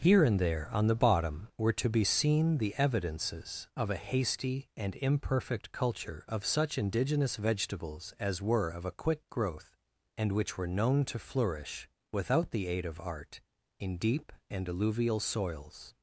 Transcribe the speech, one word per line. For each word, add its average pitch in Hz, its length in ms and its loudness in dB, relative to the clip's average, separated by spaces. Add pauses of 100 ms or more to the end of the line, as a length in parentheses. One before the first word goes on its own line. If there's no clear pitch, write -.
Here 185 220 8
and 110 160 4
there, 82 320 2
on 110 160 4
the 113 80 6
bottom, 90 540 4 (100)
were 110 140 2
to - 140 -2
be 110 160 4
seen 151 540 2
the 110 180 0
evidences 87 1000 -2
of 107 160 -2
a - 160 -4
hasty 131 720 -2
and 98 180 -2
imperfect 135 800 0
culture - 520 -4
of 110 200 -4
such - 320 0
indigenous 131 580 0
vegetables 101 840 -4
as 95 240 -2
were 101 280 2
of 87 160 -8
a 90 100 -4
quick - 340 -2
growth, 95 460 -4 (420)
and 110 140 2
which 101 260 0
were 87 140 -2
known 123 320 2
to - 160 -4
flourish, 87 680 -4 (240)
without 127 380 0
the 98 160 -2
aid 87 180 -2
of 80 160 -6
art, 80 400 -8 (360)
in 92 200 -4
deep 113 340 0 (180)
and 92 200 -4
alluvial 110 500 0
soils. 82 760 -6 (100)